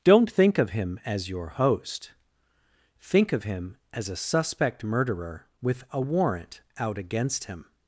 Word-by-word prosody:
"Don't 215 Hz, +4 st, +9 dB
think 195 Hz, +1 st, +6 dB
of 105 Hz, -, +3 dB
him 95 Hz, -3 st, -4 dB
as 100 Hz, -4 st, -3 dB
your 90 Hz, -3 st, -7 dB
host. 75 Hz, -, 0 dB, 0.9 s
Think 200 Hz, +2 st, +4 dB
of 120 Hz, -, 0 dB
him 95 Hz, -2 st, -7 dB
as 115 Hz, -4 st, -5 dB
a 95 Hz, -, -6 dB
suspect 155 Hz, -, 0 dB
murderer 105 Hz, -8 st, -2 dB, 0.2 s
with 125 Hz, 0 st, -2 dB
a 135 Hz, -, -2 dB
warrant 135 Hz, -, -1 dB, 0.2 s
out 110 Hz, -3 st, -3 dB
against 115 Hz, +7 st, -2 dB
him." 90 Hz, -6 st, -12 dB
110 Hz, 150 wpm, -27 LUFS, 95-140 Hz, 0.9 s, Don't